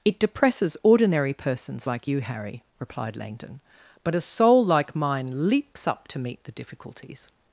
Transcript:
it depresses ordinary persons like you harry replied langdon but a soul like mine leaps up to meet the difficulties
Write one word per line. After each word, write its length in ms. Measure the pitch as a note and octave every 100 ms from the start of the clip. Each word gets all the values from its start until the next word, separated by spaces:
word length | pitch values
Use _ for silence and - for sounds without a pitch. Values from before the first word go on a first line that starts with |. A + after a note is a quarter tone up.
it 160 | G#3+ F#3+
depresses 580 | G#3+ - C4 - F3 -
ordinary 500 | A3 A3+ A3 D#3+ C3+
persons 540 | C3+ D3 B2+ - B2+
like 240 | - A#2+ -
you 140 | C#3
harry 440 | A#2 A#2 G#2 A#2 _ _
replied 360 | B2 - A2 A2
langdon 460 | G#2+ A2 - B2+ _ _ _ _
but 120 | E3+ E3+
a 40 |
soul 440 | - - A3+ B3+
like 300 | G#3 D#3 D3
mine 540 | D#3 D3 C3+ C3 C3 E3+
leaps 400 | C#4 - - -
up 200 | - -
to 120 | C#3
meet 240 | B2 -
the 80 | -
difficulties 800 | - - - - B2 - C#3+ - _ _